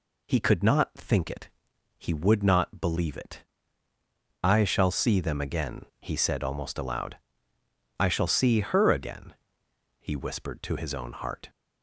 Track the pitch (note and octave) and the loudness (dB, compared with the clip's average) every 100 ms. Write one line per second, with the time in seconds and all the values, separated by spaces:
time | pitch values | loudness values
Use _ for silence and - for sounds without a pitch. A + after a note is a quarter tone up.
0 | _ _ _ A#2+ - F#2+ G2+ D3 - - | _ _ _ 0 4 4 4 4 0 -4
1 | - G2+ E2 - - _ _ _ _ _ | 0 0 0 -8 -12 _ _ _ _ _
2 | - D#2 F2+ G#2+ G2+ F2+ - - F2 E2 | -4 0 4 4 6 4 2 -2 -2 0
3 | E2 C#2 - - _ _ _ _ _ _ | -2 -4 -12 -16 _ _ _ _ _ _
4 | _ _ _ _ F#2 G#2+ G2+ - F#2 - | _ _ _ _ 2 4 2 2 2 2
5 | - G2 D#2+ D2 C#2+ D#2+ C#2 A1 - _ | 2 2 2 -2 -2 -2 -4 -6 -14 _
6 | - D2+ - C#2 C2+ C#2+ C#2 - C2 A#1 | -6 -2 -2 -2 -2 -4 -6 -6 -4 -4
7 | G1+ - _ _ _ _ _ _ _ - | -6 -12 _ _ _ _ _ _ _ -2
8 | F#2+ - F2 - B2+ A2 G2 F#3+ G#3 D2 | 0 2 0 2 2 2 2 2 2 2
9 | B1+ G1+ G1+ - _ _ _ _ _ _ | -2 -12 -16 -20 _ _ _ _ _ _
10 | - C#2+ C2+ - C#2 B1 - E2 D#2 C#2 | -6 -4 -4 -8 -10 -10 -6 -6 -4 -6
11 | B1 - B1 - - _ _ _ | -8 -8 -8 -8 -14 _ _ _